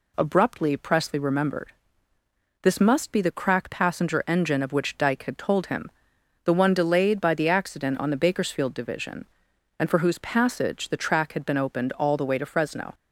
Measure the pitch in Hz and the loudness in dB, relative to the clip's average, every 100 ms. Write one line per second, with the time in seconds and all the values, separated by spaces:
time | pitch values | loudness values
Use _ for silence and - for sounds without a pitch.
0 | _ - 156 175 226 - 156 139 - 160 | _ -4 2 2 2 0 -2 -2 0 0
1 | - 147 143 139 147 - - _ _ _ | 0 -4 -2 0 -2 -4 -10 _ _ _
2 | _ _ _ _ _ _ 185 - 202 277 | _ _ _ _ _ _ 0 4 4 4
3 | - 220 175 - - 185 - - 180 - | 2 0 0 -2 0 0 0 0 0 0
4 | 170 156 - 175 160 139 135 143 - - | -2 -2 0 0 2 0 0 -2 -4 0
5 | 143 135 - 135 - 196 - - - _ | 0 0 -6 -6 -2 -2 0 -8 -8 _
6 | _ _ _ _ - 170 190 185 170 175 | _ _ _ _ 0 4 4 4 4 4
7 | 196 214 165 156 156 190 - 147 139 135 | 2 2 0 2 2 0 -2 -6 -4 -2
8 | 147 139 170 185 180 - 131 123 120 - | -4 0 0 0 -4 -4 -4 -4 -8 -8
9 | - - - _ _ _ _ _ 160 175 | -10 -12 -16 _ _ _ _ _ 0 2
10 | 175 170 - 233 247 - 104 - - 151 | 2 -2 -2 0 0 0 -4 -4 -6 -6
11 | - 160 156 160 143 139 135 127 127 - | 0 0 0 -6 -2 -2 -2 -2 -6 -2
12 | 147 147 135 131 147 170 151 - - - | 0 0 0 -2 -2 -2 -2 -6 -12 -14
13 | _ | _